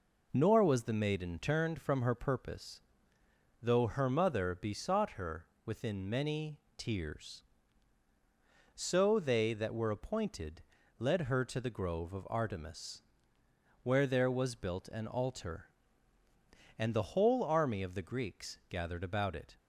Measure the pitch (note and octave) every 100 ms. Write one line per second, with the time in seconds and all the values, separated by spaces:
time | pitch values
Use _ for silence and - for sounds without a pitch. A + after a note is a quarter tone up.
0 | _ _ _ B2 E3+ A3+ F#3+ B2+ A2+ G#2+
1 | G#2 G2 F2 E2+ - D#3 E3 D#3+ - C#3
2 | B2 A#2 - B2+ - - - - _ _
3 | _ _ _ _ _ _ A2+ A#2+ A#2 -
4 | C3+ C3+ F#3+ B2 F2+ F2 G#2+ G2+ - G3
5 | G#3 - F2 E2 - _ - G#2+ A#2 G2
6 | F#2+ A#2+ D3+ D3+ D#3 D3 _ - - G2+
7 | D#2 - - - _ _ _ _ _ _
8 | _ _ _ _ _ _ _ - - F3+
9 | G3 A3 C#3+ A#2 A2 G#2+ G#2+ A2+ A2 G#2
10 | - A3 G#3+ - D#2 D2+ - _ _ _
11 | A#2+ F3+ B2+ C3 B2 C3 A#2+ G#2+ F2+ E2
12 | E2+ G2 - A2+ A2 F#2+ D#2 D#2+ - -
13 | _ _ _ _ _ _ _ _ A#2+ C3
14 | C#3 B2+ B2+ B2+ C3 A#2 F#2+ F2+ - A2
15 | A2 - C3 - F2+ E2 - _ _ _
16 | _ _ _ _ _ - - - A2+ A2
17 | F#2+ F#3+ A3 B3+ F#3 D#3+ D3 G2+ F#2 F#2+
18 | E2+ B2 G#2+ - - - _ F2 E2+ F2
19 | F2+ G#2 G2+ D#2+ - -